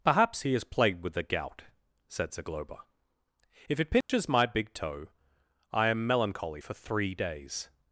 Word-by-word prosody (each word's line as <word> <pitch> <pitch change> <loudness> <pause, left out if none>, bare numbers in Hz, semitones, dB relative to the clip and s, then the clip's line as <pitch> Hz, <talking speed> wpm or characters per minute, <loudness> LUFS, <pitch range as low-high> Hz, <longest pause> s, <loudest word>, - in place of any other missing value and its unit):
"Perhaps 225 +3 +6
he 135 -2 +1
is 115 - 0
plagued 100 -8 +2
with 90 -3 -5
the - - -1
gout, - - -4 0.4
'said - - -4
Zagloba. - - -8 0.9
"If 150 +2 +1
it 160 - -3
pinches 245 -4 +3
my 120 -1 +7
big 110 -2 -2
toe, 80 -6 -7 0.7
I 110 0 +4
am 115 +1 +2
melancholy 100 -11 0
for - - -9
three 100 -3 -2
days." 75 -5 -5
110 Hz, 160 wpm, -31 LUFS, 90-125 Hz, 0.9 s, my